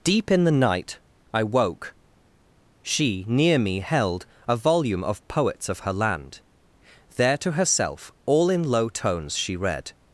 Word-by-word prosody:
Deep 205 Hz, +5 st, +2 dB
in 180 Hz, -2 st, +5 dB
the 165 Hz, -, +5 dB
night 125 Hz, -11 st, +1 dB, 0.3 s
I 110 Hz, 0 st, +1 dB
woke: 110 Hz, -, -1 dB, 0.9 s
she, 110 Hz, -12 st, 0 dB
near 145 Hz, +6 st, +4 dB
me, 95 Hz, -4 st, -1 dB
held 90 Hz, -2 st, -1 dB, 0.2 s
A 120 Hz, -, +2 dB
volume 120 Hz, -, +1 dB
of -, -, -5 dB
Poets -, -, -2 dB
of -, -, -4 dB
her 100 Hz, -, -3 dB
land: 95 Hz, -10 st, -3 dB, 0.7 s
There 125 Hz, +3 st, +3 dB
to 180 Hz, +5 st, -3 dB
herself, 185 Hz, +1 st, +1 dB
all 160 Hz, +6 st, +4 dB
in 180 Hz, -2 st, +1 dB
low 115 Hz, -6 st, +1 dB
tones, 85 Hz, -9 st, -3 dB
she 95 Hz, -, -2 dB
read. 95 Hz, +1 st, -4 dB
120 Hz, 155 wpm, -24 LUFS, 95-160 Hz, 0.9 s, in